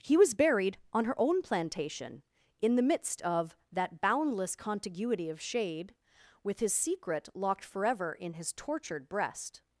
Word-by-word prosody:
He 295 +4 +5
was 405 0 +9
buried 205 -11 +4 0.2
on 225 +1 +3
her 265 +3 -1
own 365 +3 +4
plantation, 165 - -4 0.4
in 225 +3 +4
the 245 - +5
midst 300 +6 +1
of 170 -1 -1 0.2
"that 180 -3 -3
boundless 215 - +2
contiguity 210 -3 -3
of 160 0 -8
shade," 195 -5 -3 0.5
with 200 0 -3
his 220 -4 +2
secret 185 - 0
locked 195 +1 -1
forever 195 -5 -1
in 175 +1 -9
his 165 -1 -4
tortured 175 - -6
breast. - - -4
195 Hz, 155 wpm, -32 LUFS, 170-245 Hz, 0.5 s, was